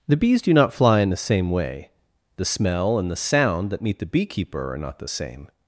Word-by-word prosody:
The 145 Hz, -1 st, +4 dB
bees 240 Hz, +7 st, +3 dB
do 175 Hz, -, +3 dB
not 145 Hz, -3 st, +6 dB
fly 115 Hz, -4 st, +5 dB
in 100 Hz, -1 st, +1 dB
the 90 Hz, -, -2 dB
same 95 Hz, -6 st, 0 dB
way, 70 Hz, -7 st, -5 dB, 0.5 s
the -, -, -4 dB
smell 95 Hz, +5 st, 0 dB
and 90 Hz, -5 st, -3 dB
the 85 Hz, -, -6 dB
sound 120 Hz, -, +1 dB
that 100 Hz, -, -6 dB
meet 105 Hz, -3 st, -4 dB
the -, -, -6 dB
beekeeper 95 Hz, -, -4 dB
are -, -, -8 dB
not 75 Hz, -3 st, -10 dB
the -, -, -12 dB
same. 65 Hz, +4 st, -8 dB
100 Hz, 235 wpm, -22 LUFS, 85-135 Hz, 0.5 s, not